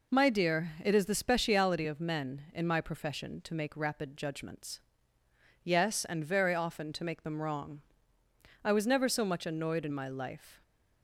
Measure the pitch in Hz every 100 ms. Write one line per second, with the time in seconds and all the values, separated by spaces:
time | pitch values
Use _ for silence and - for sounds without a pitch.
0 | _ 254 277 208 170 160 170 156 202 208
1 | 190 196 - 247 - 196 190 170 156 147
2 | 170 160 131 143 147 - 170 165 - 156
3 | 151 143 - 160 - 160 151 151 151 147
4 | 143 147 147 139 98 87 - - _ _
5 | _ _ _ _ _ _ 170 175 190 -
6 | - 165 151 196 185 170 170 - 156 -
7 | 170 160 160 151 156 147 156 147 _ _
8 | _ _ _ _ - _ 214 208 208 262
9 | 254 - 208 170 175 160 160 165 151 143
10 | 135 135 127 151 - - _ _ _ _